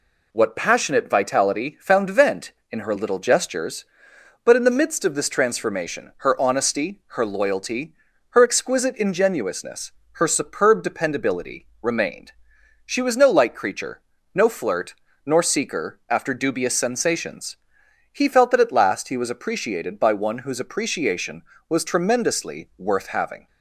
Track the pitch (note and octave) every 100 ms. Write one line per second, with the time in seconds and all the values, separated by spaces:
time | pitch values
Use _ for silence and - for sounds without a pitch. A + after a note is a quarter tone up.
0 | _ _ _ G#2+ A2 - F#3+ A#3+ - C3
1 | - G#2 G2+ A#2+ G2 G2+ C3+ _ - F#3+
2 | F#3+ G3+ C#4+ F2+ - _ _ A2+ G#2 G2+
3 | G2+ F#2+ G#2 D#3 - E2+ F2 - - _
4 | - - - _ - B3 B3 B3 D#4+ -
5 | F#3 C#3+ - - B2 A2+ A#2 G2 E2+ -
6 | - _ C3+ - B2+ C3 - D3 D#3+ G3+
7 | _ - A2 G2 G2+ F#2+ F#2+ A#2 D#3+ _
8 | _ _ _ A#3+ A#3+ - - B3+ B3+ B3
9 | G3+ E3+ F#3+ E3+ F#2+ E2 - - - _
10 | _ - D#3+ - - - G#3 G#3 E3+ -
11 | D#3+ C#3+ G#2+ F2+ D2 B1 _ _ A2+ A#2
12 | G2 - G1+ _ - _ _ _ - -
13 | B3+ A#3 C#4 E3+ A#2 - G#2+ F2+ B1+ -
14 | _ _ _ - A#3 - A2 F2+ - -
15 | _ _ C#3 D#3+ E3 D3+ A#2 F2+ F2 -
16 | _ A#2 - B2+ C3+ B2+ B2 - B2 B2
17 | E3+ E3 - - - - _ _ _ _
18 | _ - C#4+ C4 B3 B3 A#3 B2 F#2+ A2
19 | - B2+ A#2+ A#2+ - A#2+ B2 F2 E2 G#2
20 | A2+ G#2 G#2+ A#2 C#3 A#2+ B2 - A3 -
21 | B2 F2+ - D#2 _ - _ D#3+ - F3+
22 | F3+ A#3+ E3+ - - D2+ - _ F#2+ G2
23 | - G#2 E2+ - _ _